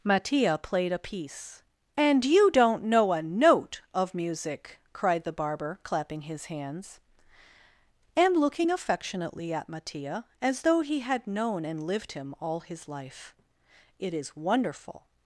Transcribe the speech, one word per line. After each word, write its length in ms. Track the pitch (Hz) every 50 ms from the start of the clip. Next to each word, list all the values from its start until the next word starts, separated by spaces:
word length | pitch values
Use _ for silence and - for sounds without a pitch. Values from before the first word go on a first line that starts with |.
| _
Mattia 560 | 202 196 190 - - 285 285 247 180 156 151
played 300 | - - - 180 180 180
a 60 | 180
piece. 640 | 175 - - - 190 151 135 - - - - - - _ _ _ _ _ _ _
"And 300 | - 302 294 285 269 240
you 240 | 269 320 392 415 392
don't 340 | - 262 240 226 226 - -
know 280 | 220 226 226 214 190
a 100 | 175 160
note 600 | 160 160 170 214 294 339 294 165 - - - - _ _ -
of 220 | 185 185 175 -
music!" 640 | 175 170 170 165 156 - 160 143 - - - - _ _ _ _
cried 300 | - - 185 170 170 165
the 80 | 170
barber, 480 | 160 - 156 151 151 143 151 147 180 - _
clapping 400 | - - 156 151 - 151 156 143
his 220 | 156 160 151 -
hands, 540 | - 165 147 143 139 143 175 196 - - _ _ _ _ _ _ _ - - - - _ _ _ _ _ _ _ _ _ _ _ _ _
and 200 | 311 349 381 359
looking 360 | 330 294 285 - - 339 339
affectionately 800 | 359 - - - 185 - - - - 185 170 - - 160 170 165 160
at 160 | 151 - -
Mattia 560 | 165 160 _ - - 151 139 139 160 214 233 _ _ _
as 220 | 247 262 262 -
though 200 | - 330 330 330
he 200 | 311 285 302 285
had 260 | 233 254 269 240 -
known 380 | 208 196 208 226 233 208 175 156
and 180 | 151 160 156
lived 300 | 156 165 196 214 - -
him 240 | - 151 135 139 139 _
all 220 | 156 160 160 170
his 260 | - - 175 160 -
life. 480 | - 147 143 135 131 - - - - _ _ _ _ _ _ _ _ _ - _ _ _ _
"It 140 | 190 185
is 240 | 165 156 135 - _
wonderful!" 680 | 151 156 180 220 262 240 165 139 - - - - - _ _ _ _ _